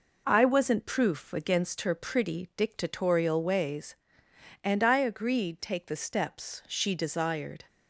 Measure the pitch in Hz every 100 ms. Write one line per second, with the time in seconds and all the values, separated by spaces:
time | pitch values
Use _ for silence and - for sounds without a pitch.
0 | _ _ - 214 254 277 269 214 - -
1 | 226 147 - - 156 180 175 - 190 170
2 | - 254 180 165 180 - 220 - 165 -
3 | 180 170 165 160 165 196 147 147 - -
4 | _ _ _ _ - - 202 202 233 262
5 | 254 208 226 254 180 165 - 180 - 156
6 | - 214 156 - - - _ - 202 170
7 | 156 170 165 160 143 143 - _